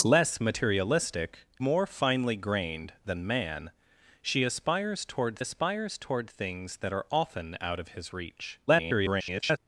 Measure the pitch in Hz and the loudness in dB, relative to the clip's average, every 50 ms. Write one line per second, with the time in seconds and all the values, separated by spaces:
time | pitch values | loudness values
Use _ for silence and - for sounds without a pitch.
0 | - 107 143 170 160 - - - 117 113 107 - - 110 98 95 92 104 147 170 | 8 8 8 8 6 4 0 0 0 0 2 2 2 4 4 4 4 4 2 2
1 | - - - 87 82 - - - - _ _ _ 131 135 151 180 196 - - - | 2 0 -2 -2 -4 -4 -6 -20 -20 _ _ _ 0 2 2 2 0 -2 0 0
2 | - 131 127 127 123 123 113 101 92 104 104 101 90 82 80 80 80 80 - _ | 2 2 4 2 2 0 0 -2 0 0 2 2 2 -2 -4 -6 -8 -12 -14 _
3 | _ 104 90 87 87 101 120 127 98 80 78 73 78 - _ _ _ _ _ _ | _ -4 -4 -4 -2 -2 -2 -2 -2 -4 -6 -8 -8 -12 _ _ _ _ _ _
4 | _ - - _ - - - 139 127 123 - - _ 160 165 190 202 208 202 - | _ -20 -20 _ -6 -2 0 2 2 0 -2 -2 _ 0 0 0 -2 -4 -6 -6
5 | - - - - 123 117 107 - 127 - - _ 160 175 202 214 220 202 - - | -8 -6 -2 -2 -2 -2 -2 -4 -8 -8 -4 _ -2 -2 -2 -4 -6 -8 -8 -12
6 | - - 135 120 117 110 - - 104 92 90 90 92 92 - - - 95 98 98 | -6 -4 -4 -4 -4 -8 -8 -6 -6 -4 -4 -6 -8 -10 -8 -6 -4 -2 -2 -2
7 | - _ 143 156 160 - - - 85 80 90 - - 87 87 85 85 - - 95 | -4 _ 0 -2 -2 -2 -6 -8 -8 -8 -8 -6 -4 -4 -4 -4 -6 -8 -10 -12
8 | 85 - - 92 87 - _ - - - - _ _ - 156 165 - - 123 107 | -10 -8 -8 -8 -10 -10 _ -12 -14 -14 -14 _ _ 4 4 4 4 2 2 2
9 | 98 95 98 98 - - 90 95 - - 156 - _ | 4 4 2 0 0 -2 -4 -2 0 0 0 0 _